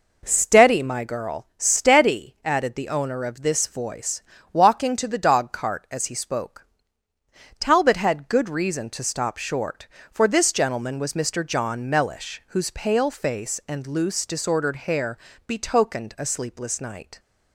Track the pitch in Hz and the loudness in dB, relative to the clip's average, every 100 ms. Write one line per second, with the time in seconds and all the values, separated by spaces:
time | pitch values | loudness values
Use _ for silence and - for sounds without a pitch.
0 | _ _ - - - 214 240 220 131 123 | _ _ -4 -2 6 8 8 6 -2 -6
1 | 117 117 110 76 _ _ - - 254 277 | -6 -8 -6 -8 _ _ 0 2 6 6
2 | 247 120 - _ 165 139 127 120 135 147 | 6 0 -8 _ -2 -2 -2 -6 -6 -4
3 | 135 127 123 123 151 151 - 131 117 110 | -4 -6 -8 -2 -2 0 -4 -6 -8 -8
4 | - - _ - _ 160 190 226 254 254 | -8 -8 _ -20 _ 6 6 6 -2 -2
5 | 240 220 170 131 123 - 117 95 _ 131 | -4 0 4 4 2 -6 -4 -6 _ -8
6 | - 120 - 123 92 - _ _ _ _ | -6 -8 -6 -6 -6 -14 _ _ _ _
7 | _ _ _ _ - - - 330 302 185 | _ _ _ _ -20 -8 2 4 6 4
8 | 196 151 139 254 226 151 185 156 113 - | 2 0 0 0 0 -2 -2 -4 -8 -8
9 | 127 - 120 - - 139 107 - - - | -6 -2 -4 -4 -6 -4 -4 -8 -20 -20
10 | - - 220 302 330 - 139 123 123 135 | -16 2 4 4 2 0 0 -2 -4 -4
11 | 143 160 151 175 160 139 117 117 123 151 | -4 -2 -4 -4 -4 -2 -2 -4 0 0
12 | 120 - - - _ 185 175 - 214 226 | 0 -4 -14 -16 _ -4 -4 -6 -2 0
13 | 277 - 143 113 113 - - 143 135 151 | 0 -2 -4 -4 -6 -8 -8 -10 -6 -2
14 | 175 - - 165 - 160 147 135 - 156 | -2 -4 -6 -6 -2 -2 -2 -4 -4 -2
15 | 120 117 - - - 226 - 247 220 123 | -4 -8 -18 -20 -10 -8 0 2 2 -4
16 | 113 - 127 - 120 - 120 - 123 98 | -10 -8 -8 -6 -8 -8 -8 -8 -8 -12
17 | - - _ _ _ | -18 -20 _ _ _